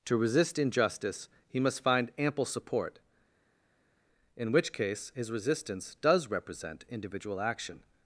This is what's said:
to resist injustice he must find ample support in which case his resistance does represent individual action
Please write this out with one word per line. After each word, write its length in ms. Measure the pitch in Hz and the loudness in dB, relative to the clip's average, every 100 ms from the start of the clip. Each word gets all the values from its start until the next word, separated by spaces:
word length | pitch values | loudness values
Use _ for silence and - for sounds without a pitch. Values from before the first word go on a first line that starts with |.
to 120 | - 120 | 2 2
resist 400 | 113 131 170 - | 4 4 2 2
injustice 720 | 139 123 107 - 104 - - _ _ | 2 4 2 2 -6 -6 -14 _ _
he 120 | 131 | 0
must 240 | 131 - | 0 2
find 280 | 131 127 120 - | 2 4 2 0
ample 280 | 147 143 | 0 0
support 540 | 123 117 - 120 82 - _ _ _ _ _ _ _ _ _ _ _ _ _ - | -2 -4 -2 -2 -2 -8 _ _ _ _ _ _ _ _ _ _ _ _ _ -6
in 160 | 113 | 2
which 200 | 143 170 | 2 2
case 400 | - 101 104 - | -2 -2 -2 -8
his 160 | 131 113 | -8 -6
resistance 680 | 113 104 160 - 95 - - | -2 0 -2 -2 -8 -10 0
does 260 | 147 185 135 | 4 4 2
represent 580 | 98 - 85 82 78 - | -4 -4 -10 -10 -12 -10
individual 500 | 117 98 92 104 95 | -10 -8 -8 -6 -4
action 440 | 110 113 - 78 _ _ | -2 -4 -10 -14 _ _